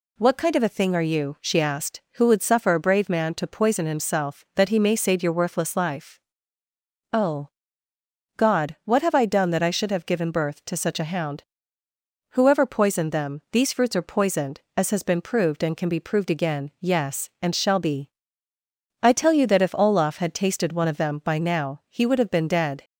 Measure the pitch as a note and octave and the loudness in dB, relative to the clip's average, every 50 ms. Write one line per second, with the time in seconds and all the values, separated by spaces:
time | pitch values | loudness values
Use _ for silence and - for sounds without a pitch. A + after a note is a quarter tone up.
0 | _ _ _ _ G#3 B3+ C4 - - E4+ D#4+ D4+ A#3 G3+ - - G3 F#3 F3+ E3+ | _ _ _ _ 2 2 2 2 -2 0 2 2 0 0 0 -2 -2 0 0 0
1 | E3 D#3+ D#3+ D#3 C#3+ C#3 D3 _ - - - E3+ D3+ D3 C#3+ C#3+ - - - - | 0 0 0 -2 -2 -4 -8 _ -8 -2 0 0 0 0 -4 -6 -8 -10 -12 -14
2 | _ _ _ - A#3+ A#3+ A3 G3 - - A#3 A#3 - G3 E3+ E3 D#3 F#3 F#3+ G3+ | _ _ _ 2 4 4 4 2 4 0 0 2 2 2 0 2 2 2 2 2
3 | G3+ - F3+ E3 D#3+ D#3+ E3 - E3+ - - - G#3+ A3 A3 - E3 D#3 D#3 D#3 | 0 0 -2 -2 -2 -4 -4 -6 -8 -10 -2 0 0 0 0 0 -2 -4 -4 -4
4 | - - - D#3 D3 C#3+ - - _ _ _ - G3 F#3+ A3 A3 G#3 G#3 A3+ A3 | -4 -2 -2 -2 -2 -4 -8 -12 _ _ _ 0 0 2 2 2 2 2 0 0
5 | - G3+ F#3 F3+ F3+ E3+ E3 F3 F3 E3+ - F3 D#3+ - - G3 F3+ E3 C#3 D3 | 0 0 0 0 0 -2 0 0 -2 -2 -2 -4 -4 -2 -2 -2 -2 -2 -4 -8
6 | - - - _ _ _ _ _ _ _ _ _ _ _ _ _ _ _ _ _ | -12 -18 -20 _ _ _ _ _ _ _ _ _ _ _ _ _ _ _ _ _
7 | _ _ - A3+ G#3 E3+ D3+ C#3+ D3 - _ _ _ _ _ _ _ _ _ _ | _ _ -2 0 0 0 -2 -6 -8 -12 _ _ _ _ _ _ _ _ _ _
8 | _ _ _ _ _ _ _ - A3 A3 G#3 E3 D3+ D3 - _ _ - A3+ C#4 | _ _ _ _ _ _ _ 0 2 2 4 2 0 -4 -8 _ _ 0 0 2
9 | D#4+ E4+ D#4+ C#4 A#3 G3 - G3 F#3+ F3 E3+ D#3+ E3+ E3+ F3+ - G#3+ G3+ G#3 F3+ | 2 2 2 2 2 2 2 2 2 2 2 0 0 0 0 -2 -4 -2 -4 -4
10 | - - F3+ E3+ E3+ E3 D#3+ E3+ D3+ C#3+ D3 - _ - F3+ - - F3 - - | -2 -2 -2 -2 -2 -2 -2 -2 -2 -2 -6 -10 _ -10 -8 -4 -4 -4 -4 -4
11 | D#3+ D3+ F#3 F#3 D#3+ D3 C#3+ C#3+ _ _ _ _ _ _ _ _ _ _ _ _ | -6 -6 -4 -6 -6 -6 -8 -10 _ _ _ _ _ _ _ _ _ _ _ _
12 | _ _ _ _ _ _ _ B3+ B3+ C4+ C#4+ C#4+ C#4 - - - G#3 G3+ - - | _ _ _ _ _ _ _ 4 4 6 6 4 2 0 2 0 0 2 2 -2
13 | D#3+ D#3+ D#3 D#3 D3 C#3+ C#3+ D3+ _ _ - A3+ C4+ - - - B3+ A#3 - F3+ | -2 -2 -2 -4 -4 -4 -8 -10 _ _ 0 0 0 0 0 -2 -2 0 0 -4
14 | E3 - - G#3+ G3 G3 - D#3+ C#3+ C#3 C#3+ - _ _ _ - F#3+ - G#3+ F#3+ | -6 -2 -2 0 0 0 0 -2 -4 -4 -8 -12 _ _ _ -4 -2 0 -2 -2
15 | - - F3+ E3+ - - - A#3 F#3+ D#3+ D3 _ - D#3+ D#3+ - F3+ F3 E3+ E3 | 0 -2 -2 -2 -2 -2 -2 0 0 0 0 _ -4 -4 -2 -2 -4 -2 -2 -4
16 | _ - - G#3 F#3+ - E3+ D3 F3 E3 D3+ C#3+ C#3 D3 _ _ - F3 F#3 E3 | _ -2 -2 -2 0 0 -2 -2 0 -2 -2 -4 -6 -10 _ _ -2 0 0 0
17 | C#3+ C3+ C3+ - - - _ _ - F3 E3+ - - G#3 G3 F#3+ E3+ D#3+ D3 C3+ | 0 -4 -6 -8 -10 -12 _ _ -4 -2 -2 0 0 0 0 0 0 -2 -4 -4
18 | C#3+ _ _ _ _ _ _ _ _ _ _ _ _ _ _ _ _ _ _ _ | -8 _ _ _ _ _ _ _ _ _ _ _ _ _ _ _ _ _ _ _
19 | - A#3 B3 - - D#4+ E4 D4 C4+ G#3 G3+ F#3 F#3+ F3+ - - G3+ G#3+ G#3 F3+ | 4 4 4 4 2 2 4 4 4 4 4 4 4 2 2 2 2 2 4 2
20 | D#3 D3+ - - F3+ E3 _ - G3+ F#3+ - - F#3 D#3 D#3+ E3+ E3 D#3+ D3+ - | 0 0 -2 -4 -6 -6 _ -2 -2 -2 -2 -2 -4 -4 -2 -2 -2 -2 0 -2
21 | E3 D3+ D3 D3 _ E3+ D#3 D#3 E3 F3 F3 E3 C#3+ C3+ C#3 - _ _ _ - | -2 -2 -2 -4 _ -2 -2 -2 -2 -2 -2 -2 -4 -6 -8 -12 _ _ _ -2
22 | A#3+ A#3+ C4+ B3+ A#3 F#3+ - E3+ D#3+ D#3 F3+ E3+ E3 D3 C#3 C#3+ _ _ _ | 2 2 2 2 2 0 0 0 0 2 0 0 0 -2 -4 -8 _ _ _